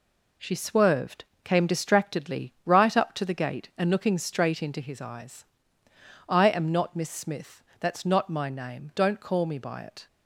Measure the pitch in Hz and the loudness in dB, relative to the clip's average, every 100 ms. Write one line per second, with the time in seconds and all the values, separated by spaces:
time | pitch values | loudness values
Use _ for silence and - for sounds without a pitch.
0 | _ _ _ _ - 180 - 220 202 139 | _ _ _ _ -8 -8 -2 4 4 4
1 | 123 - - _ - 180 175 180 - 202 | -4 -14 -20 _ 0 2 2 -2 4 2
2 | - 175 143 131 131 _ - 180 220 233 | 2 -10 -8 -10 -10 _ 4 6 6 2
3 | - - 190 185 147 135 - - 175 190 | 0 -4 -6 -4 -4 -6 -12 -4 0 2
4 | 226 180 - - 165 160 151 143 135 131 | 0 -2 -2 0 0 0 -6 -8 -12 -12
5 | 123 120 117 - _ _ _ _ _ _ | -12 -14 -16 -20 _ _ _ _ _ _
6 | - - - 180 208 180 160 170 - 170 | -20 -20 0 4 6 4 2 0 -2 -6
7 | 160 - - 147 - - _ _ 180 - | -8 -8 -8 -10 -12 -20 _ _ -6 -4
8 | 180 190 - 156 139 131 127 123 147 - | 0 0 0 -6 -6 -8 -12 -14 -10 0
9 | 196 208 - 180 170 143 120 120 - - | 0 0 -4 -2 -2 -6 -10 -12 -14 -18
10 | - _ | -20 _